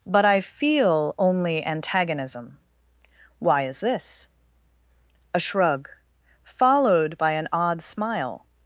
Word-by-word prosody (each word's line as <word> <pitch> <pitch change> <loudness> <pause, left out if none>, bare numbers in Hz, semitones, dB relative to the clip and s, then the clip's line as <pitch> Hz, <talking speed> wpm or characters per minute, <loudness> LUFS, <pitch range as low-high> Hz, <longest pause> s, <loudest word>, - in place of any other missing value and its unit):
But 205 +2 +3
I 200 -1 +5
feel 190 - +1
only 180 -5 0
antagonism. 155 -6 -3 0.8
Why 140 - +2
is 130 +1 -3
this?" - - 0 1.1
A 175 - +1
shrug, 170 -6 +1 0.5
followed 255 - +2
by 160 -1 +1
an 155 +1 -4
odd 170 0 0
smile. 215 +5 -4
170 Hz, 105 wpm, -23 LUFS, 155-195 Hz, 1.1 s, I